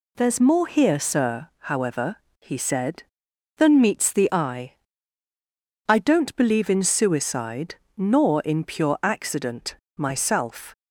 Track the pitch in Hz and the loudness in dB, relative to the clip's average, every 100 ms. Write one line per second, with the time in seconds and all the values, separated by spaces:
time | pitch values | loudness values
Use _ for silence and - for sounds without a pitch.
0 | _ - 247 - 254 339 339 302 247 143 | _ -2 -2 4 4 4 0 2 2 2
1 | - 151 123 117 160 _ - 139 123 120 | 0 0 0 -4 -12 _ -6 -4 -2 -4
2 | 131 214 _ _ _ 131 - 135 127 170 | -6 -6 _ _ _ -6 -4 -2 -4 -8
3 | - _ _ _ _ _ 311 294 226 - | -20 _ _ _ _ _ 6 6 4 2
4 | - - 196 180 143 123 127 _ _ _ | -2 0 0 0 -2 -6 -12 _ _ _
5 | _ _ _ _ _ _ _ _ - 214 | _ _ _ _ _ _ _ _ 0 2
6 | - 330 254 - 240 214 208 190 185 - | 4 2 0 0 2 2 2 0 0 0
7 | 208 151 - 131 113 120 170 - _ - | 0 0 -2 -6 -6 -8 -10 -14 _ -6
8 | 196 269 262 151 - 156 156 - 151 147 | 0 2 4 0 0 -2 -4 -4 -2 0
9 | 196 220 - 147 127 117 - - _ - | -2 -4 -6 -6 -6 -8 -12 -14 _ -8
10 | 139 135 - 202 120 - - _ _ | -6 -4 -2 -2 -2 -10 -20 _ _